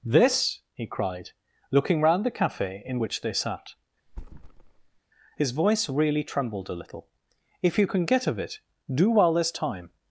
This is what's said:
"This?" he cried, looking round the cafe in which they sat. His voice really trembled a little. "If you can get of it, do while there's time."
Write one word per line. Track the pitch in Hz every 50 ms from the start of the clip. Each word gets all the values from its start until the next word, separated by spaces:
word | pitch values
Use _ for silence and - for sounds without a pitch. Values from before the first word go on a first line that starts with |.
| -
"This?" | 113 113 160 220 269 - - - - - - _ _ _
he | - 113
cried, | - - - 104 92 92 90 90 - _ _ _ _ _ _ _ _
looking | 135 139 - - 175 156
round | 151 156 170 190 214
the | 247
cafe | - - 185 - - - 101 92 95 101 -
in | 127 127 123
which | 113 - - -
they | - 113
sat. | 98 - - 110 98 - _ - - _ _ _ _ _ _ _ - - - - - - - - - - - - _ _ - _ _ _ _ _ _ _ _ _ _
His | - 151 127
voice | 120 143 170 202 214 208 -
really | - 131 143 156 151 147 151 147
trembled | - - 143 131 117 107 98 90
a | - 90
little. | 85 85 - - 82 _ _ _ _ _ _ _ _ _ _ _ _
"If | - 175 - -
you | 202
can | - - 185 170
get | 165 254 247 -
of | 156 120
it, | 101 85 - - - _ _ _ _ _ - 131
do | 127 180 226
while | 226 220 185 170 165
there's | 170 165 -
time." | - - 170 139 104 90 - 175 _ _ _ _